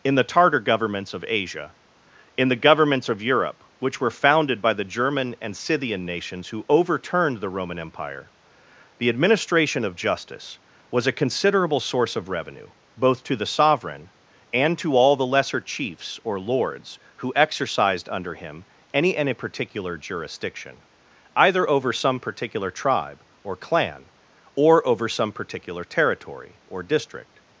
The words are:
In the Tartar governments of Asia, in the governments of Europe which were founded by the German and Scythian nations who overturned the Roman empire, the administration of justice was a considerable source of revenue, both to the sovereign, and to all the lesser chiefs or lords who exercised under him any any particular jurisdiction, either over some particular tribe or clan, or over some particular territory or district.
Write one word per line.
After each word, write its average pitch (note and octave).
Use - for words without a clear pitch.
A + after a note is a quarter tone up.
In C#3
the B2+
Tartar E3+
governments G#2
of F#2
Asia, F2
in C3
the B2+
governments D3
of G#2+
Europe A2
which C3
were B2
founded C#3+
by A2+
the G#2
German B2+
and G#2+
Scythian A2+
nations F2
who A2
overturned D#3+
the F#2+
Roman F2+
empire, D#2
the A#2+
administration D#3
of F#2
justice -
was A#2+
a C3
considerable E3+
source A#2+
of F2+
revenue, D2
both B2+
to C3+
the G#2
sovereign, F#2
and D3
to D3
all C3+
the C3
lesser C3+
chiefs -
or G2+
lords G2
who B2+
exercised A2+
under F2+
him D#2
any E3+
any C#3
particular G2+
jurisdiction, D#2+
either F3+
over B2+
some B2+
particular G#2
tribe D2+
or F#2+
clan, F2
or D#3+
over A#2
some A2
particular F2+
territory E2+
or F#2
district. -